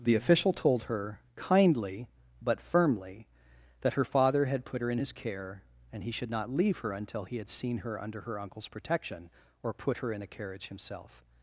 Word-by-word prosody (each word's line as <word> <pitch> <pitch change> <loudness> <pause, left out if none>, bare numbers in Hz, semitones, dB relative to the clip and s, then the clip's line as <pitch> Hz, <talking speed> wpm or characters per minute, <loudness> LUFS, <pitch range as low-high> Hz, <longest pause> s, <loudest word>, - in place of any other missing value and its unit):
The 120 -1 +6
official 170 - +6
told 125 -9 +3
her 105 -2 -4 0.2
kindly, 125 - +4 0.3
but - - +1
firmly, 115 - +2 0.5
that - - +2
her - - +2
father 135 +1 +5
had 135 -1 -2
put 125 - -5
her 120 - 0
in 120 - 0
his 140 +3 -1
care, 95 -6 -8 0.3
and - - -8
he - - -4
should 115 0 -4
not 110 -1 -2
leave 180 +8 +2
her 110 - -3
until 105 +1 -6
he 120 +6 -6
had 105 -1 -6
seen 120 -2 0
her 110 -3 -6
under 110 0 -8
her 115 -3 -6
uncle's 100 +2 -9
protection 110 - -4 0.3
or - - -3
put - - -2
her 115 -3 -3
in 105 - -7
a 100 - -9
carriage 95 -1 -9
himself. 60 -10 -9
115 Hz, 200 wpm, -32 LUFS, 100-130 Hz, 0.5 s, The